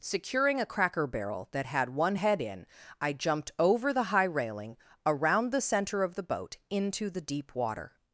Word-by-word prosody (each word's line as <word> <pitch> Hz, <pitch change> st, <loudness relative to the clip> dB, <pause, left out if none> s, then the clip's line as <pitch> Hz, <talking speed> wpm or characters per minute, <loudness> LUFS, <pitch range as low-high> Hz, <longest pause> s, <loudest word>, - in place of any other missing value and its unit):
Securing 260 Hz, +9 st, +1 dB
a 235 Hz, -, +1 dB
cracker 180 Hz, -6 st, +1 dB
barrel 105 Hz, -6 st, -6 dB
that 135 Hz, -1 st, -3 dB
had 130 Hz, -2 st, 0 dB
one 165 Hz, +9 st, +1 dB
head 205 Hz, +1 st, +2 dB
in, 95 Hz, -5 st, -7 dB, 0.4 s
I 145 Hz, 0 st, +1 dB
jumped 150 Hz, +2 st, -2 dB
over 235 Hz, +11 st, +5 dB
the 255 Hz, -2 st, +2 dB
high 190 Hz, -3 st, +4 dB
railing, 115 Hz, -6 st, -4 dB, 0.3 s
around 160 Hz, -, +3 dB
the 275 Hz, -, +2 dB
center 200 Hz, -4 st, +1 dB
of 180 Hz, -1 st, -2 dB
the 200 Hz, -, -6 dB
boat, -, -, -5 dB
into 200 Hz, +1 st, -1 dB
the 185 Hz, 0 st, -6 dB
deep 145 Hz, -2 st, -7 dB
water. 120 Hz, -4 st, -4 dB
180 Hz, 185 wpm, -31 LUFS, 140-205 Hz, 0.4 s, over